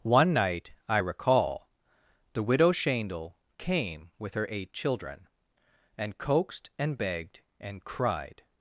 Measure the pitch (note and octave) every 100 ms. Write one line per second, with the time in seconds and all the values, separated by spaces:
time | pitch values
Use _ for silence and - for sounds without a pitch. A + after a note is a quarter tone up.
0 | A#2 B2 F3 C#3+ G2 E2+ - - - G#2+
1 | F2+ - - C3 D2 C#2 _ _ _ _
2 | _ _ _ - G#2+ B2 E3+ F3 D#3 B2
3 | G#2 E2+ D#2+ _ _ - - F3+ G2+ D#2
4 | D#2+ _ G#2 A2 G#2+ G#2 F#2 - D3 B2
5 | C#2 C#2+ - _ _ _ _ _ _ -
6 | G#2+ - - D3 F#3 - - - D3 C3+
7 | G2+ E2+ E2+ - _ _ G#2 G2 - -
8 | B2 D#2+ C#2 - _ _